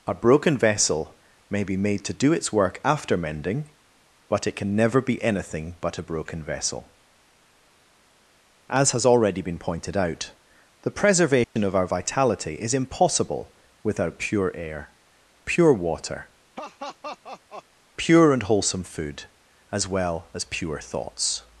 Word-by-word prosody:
A - - -2
broken 145 +6 +5
vessel 110 -2 +2 0.3
may 100 0 -2
be 95 -1 -4
made 100 0 -1
to - - -4
do 140 +5 +3
its - - -1
work 100 -3 +1
after 150 -2 +1
mending, 85 - -5 0.6
but - - 0
it - - -3
can 100 -1 -4
never 115 +5 +3
be 120 -2 -3
anything 90 -6 -3
but 85 - -4
a 90 - -7
broken 80 0 -8
vessel. 75 - -5 1.8
As 135 +2 +4
has 125 -2 0
already 110 -6 +5
been 85 -3 -8
pointed 85 -3 -6
out, - - -2 0.5
the - - -3
preservation 145 - +3
of 100 0 -2
our 90 -1 +2
vitality 90 -2 -1
is 115 - -3
impossible 140 +5 0 0.3
without - - -3
pure 95 -4 -1
air, 75 -3 -11 0.5
pure 165 -4 +5
water, 85 - -5 1.7
pure 165 -2 +7
and 130 -3 +1
wholesome 100 -3 +1
food, 80 -6 -9 0.5
as 100 -1 -1
well 90 -3 -3
as - - -4
pure - - -6
thoughts. - - -3
100 Hz, 135 wpm, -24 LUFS, 90-130 Hz, 1.8 s, pure